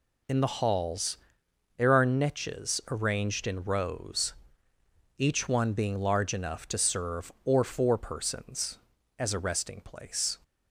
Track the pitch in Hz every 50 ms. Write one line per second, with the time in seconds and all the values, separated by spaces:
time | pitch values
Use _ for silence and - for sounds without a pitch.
0 | _ _ _ _ _ - 135 135 135 127 - - 127 117 101 92 85 85 85 -
1 | - - - - - _ _ _ _ _ _ _ _ _ _ - 120 127 135 131
2 | 127 127 127 135 143 147 - - - - - 90 98 - - - - - 120 110
3 | 110 107 104 104 101 104 101 - - 104 95 95 90 101 98 98 92 87 82 -
4 | - 98 - - - - - - - - - _ _ _ _ _ _ _ _ _
5 | _ _ _ - 135 147 147 - - - 127 120 117 113 104 110 107 101 98 98
6 | 98 98 101 101 101 - - 95 90 80 80 - - - - 107 - - - 98
7 | 87 85 85 85 - - - _ _ 131 131 131 120 - - - 127 123 117 107
8 | - - 80 80 - - - - - - 131 - - - - - _ _ _ _
9 | _ _ _ - 127 104 98 92 92 92 85 - - - - - - - - -
10 | - - - - - - - - _ _ _ _ _ _